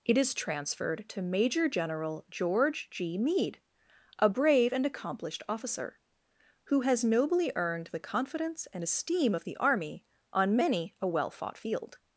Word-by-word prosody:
It 235 +1 +4
is 270 -1 +4
transferred 160 +3 -3
to 195 - -6
Major 225 - +2
General 160 - -3
George 215 - +1
G. 175 -1 -4
Meade, 315 - +1 0.6
a 215 - +6
brave 255 +1 +5
and 260 +1 +1
accomplished 240 - -5
officer, 225 +3 -4 0.7
who 280 -2 +3
has 250 -2 +3
nobly 280 +10 +3
earned 170 -1 -2
the 165 - -7
confidence 320 - -3
and 180 - -8
esteem 250 - +1
of 170 0 -3
the - - -8
army 250 - +1 0.3
on 195 +3 +3
many 180 - +1
a 190 - 0
well 170 -3 0
fought - - -8
field. - - -5
230 Hz, 155 wpm, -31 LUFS, 175-275 Hz, 0.7 s, a